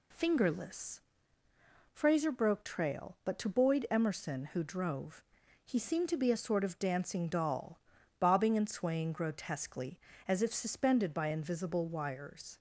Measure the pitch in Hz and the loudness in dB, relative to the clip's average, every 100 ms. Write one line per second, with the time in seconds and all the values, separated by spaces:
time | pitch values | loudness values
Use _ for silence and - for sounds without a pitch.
0 | _ - 339 311 185 170 151 - - - | _ -2 2 4 2 2 -8 -12 -12 -14
1 | _ _ _ _ _ _ - - _ - | _ _ _ _ _ _ -20 -20 _ 2
2 | 302 311 311 254 220 202 - - 156 - | 4 4 2 2 2 2 -4 -2 -2 -2
3 | - - - 185 208 214 262 277 - 226 | -10 -8 -6 -4 -2 4 4 4 2 2
4 | 226 185 - 131 143 175 156 185 185 139 | 2 0 -6 -6 -4 -4 -4 -4 -2 -4
5 | 151 - _ _ _ _ - 240 - 320 | -8 -14 _ _ _ _ -4 -4 -2 -2
6 | 349 302 247 226 - 208 196 175 190 180 | 0 0 2 0 0 0 0 -2 0 0
7 | 180 185 170 170 160 131 - - _ _ | -2 -2 -2 0 0 -2 -6 -18 _ _
8 | _ _ 180 190 220 220 214 - 170 165 | _ _ 6 6 6 2 0 -2 -2 -2
9 | 160 156 165 151 - 151 - - 131 175 | -2 -2 -4 -4 -6 -6 -6 -8 -8 -10
10 | - - - 185 226 - - - 262 254 | -20 -14 -2 0 0 -2 -8 0 2 4
11 | 185 147 156 156 151 170 180 175 165 165 | 2 -2 -2 -2 -2 -4 -2 -2 -2 -2
12 | 143 131 143 - - - | -4 -6 -10 -14 -18 -18